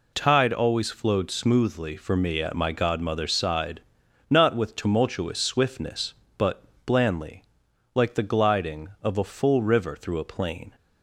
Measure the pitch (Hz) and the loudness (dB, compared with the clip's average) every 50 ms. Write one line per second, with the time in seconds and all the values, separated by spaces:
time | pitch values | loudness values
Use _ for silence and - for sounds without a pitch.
0 | _ _ _ - - 143 147 139 131 117 110 - 120 117 117 113 107 - - - | _ _ _ -2 2 4 4 4 4 2 2 2 2 2 2 0 -2 -4 -6 -2
1 | - 110 101 95 90 - - - - 120 120 123 117 107 85 82 80 78 78 - | 0 2 2 2 0 -2 -8 -2 2 4 4 4 2 2 -2 -6 -8 -8 -8 -8
2 | - - 98 92 90 85 80 78 78 - 76 82 82 80 80 - 90 85 85 80 | -4 -2 0 0 2 0 0 -2 -4 -4 -2 -2 -2 -2 0 -2 -2 -2 0 -2
3 | 85 82 80 80 78 - - - - 92 82 80 80 80 80 - _ _ _ _ | -2 -4 -4 -4 -4 -4 -4 -2 -2 0 -2 -2 -4 -4 -10 -14 _ _ _ _
4 | _ _ _ _ _ _ 139 160 165 143 - 117 110 - - - - 104 101 110 | _ _ _ _ _ _ 4 4 4 4 2 -2 -4 -4 -4 -4 -2 2 2 2
5 | 131 123 - - 85 85 - - - - - 123 131 123 - - 78 69 - - | 2 0 0 -6 -6 -6 -4 -6 -6 -2 0 0 0 0 -2 -8 -10 -8 -8 -8
6 | - - - _ _ _ _ - 107 95 - - - _ _ _ _ - 123 127 | -10 -10 -10 _ _ _ _ -2 -2 -2 -2 -4 -16 _ _ _ _ 0 2 4
7 | 123 113 90 80 78 76 - 95 _ _ _ _ _ _ _ _ _ _ _ 127 | 4 2 0 -2 -8 -12 -14 -20 _ _ _ _ _ _ _ _ _ _ _ 0
8 | 120 113 - - 107 101 117 110 107 107 104 98 85 80 76 76 78 92 101 _ | 0 2 0 -4 -2 0 2 4 4 4 4 2 0 -4 -8 -10 -12 -14 -16 _
9 | - 110 95 101 95 - - - - 139 139 127 110 104 113 117 90 82 76 - | -4 -2 0 0 -4 -4 -4 0 2 2 2 2 4 4 2 2 2 -2 -10 -8
10 | - 95 85 80 78 - - - 95 85 82 - - 95 _ _ _ _ _ _ | -6 -4 -4 -4 -4 -6 -6 -4 -4 -4 -4 -8 -12 -18 _ _ _ _ _ _